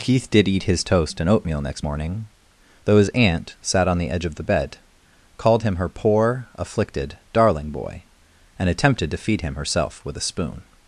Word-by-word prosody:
Keith 125 0 +1
did 105 -3 +6
eat 95 -2 +1
his 90 -3 +1
toast 85 -5 +1
and 85 - 0
oatmeal 85 -9 +1
next 70 +1 -7
morning, 80 +9 -5 0.6
though 105 +1 +6
his 100 -2 +6
aunt 100 -11 +2
sat 90 -1 +2
on 90 -1 +1
the 85 - -3
edge 90 0 -3
of 75 -4 -5
the - - -10
bed, - - -1 0.6
called 115 0 +3
him 105 -4 0
her 85 -1 -3
poor, 115 +5 +1
afflicted, - - -5
darling 105 -10 +3
boy, 70 -4 -10 0.6
and 95 - -1
attempted 90 - +2
to - - -3
feed 110 -3 -1
him 75 -5 -5
herself - - -3
with - - -9
a - - -10
spoon. - - -4
95 Hz, 195 wpm, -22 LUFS, 80-110 Hz, 0.6 s, did